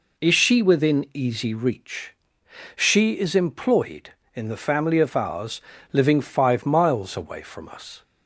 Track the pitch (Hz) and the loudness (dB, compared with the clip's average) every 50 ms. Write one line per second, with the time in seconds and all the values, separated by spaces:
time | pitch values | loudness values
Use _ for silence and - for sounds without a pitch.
0 | _ _ _ _ 160 165 170 - - - 247 240 214 185 175 147 151 156 147 139 | _ _ _ _ 0 2 2 2 4 4 4 4 6 4 4 4 4 2 2 0
1 | - - _ 147 131 123 113 107 - 113 110 110 117 127 107 - _ - - - | -2 -4 _ -4 -4 -4 -4 -4 -4 -4 -4 0 -2 -2 -2 -2 _ -16 -14 -14
2 | - - _ _ _ _ _ _ _ _ - - - - - - - - - 202 | -14 -16 _ _ _ _ _ _ _ _ -20 -20 -20 -20 -6 -2 -2 2 4 4
3 | 220 220 220 - 208 165 170 196 180 160 - - - 247 247 185 117 - 78 76 | 2 2 0 -2 -4 0 0 0 0 0 -4 -4 0 2 2 2 0 -2 -10 -18
4 | _ - - _ _ _ _ 120 110 110 110 - - - 147 151 151 165 160 160 | _ -20 -20 _ _ _ _ -10 -8 -8 -8 -6 -2 -2 -2 0 0 0 2 2
5 | 156 127 - 135 104 87 78 87 107 113 - - _ - - - - _ - 139 | 2 2 0 -4 -4 -4 -6 -8 -8 -10 -12 -14 _ -20 -20 -20 -16 _ 0 2
6 | 131 143 151 147 120 - - - 135 127 123 120 - 143 147 160 175 165 135 107 | 4 4 4 2 0 -2 0 2 2 2 2 0 0 0 2 2 2 2 0 -2
7 | 95 - - 95 82 - - 80 78 - - 82 80 78 - - - - - - | -6 -8 -10 -10 -10 -10 -14 -14 -14 -16 -16 -16 -16 -16 -18 -20 -18 -20 -20 -20
8 | _ _ _ _ _ | _ _ _ _ _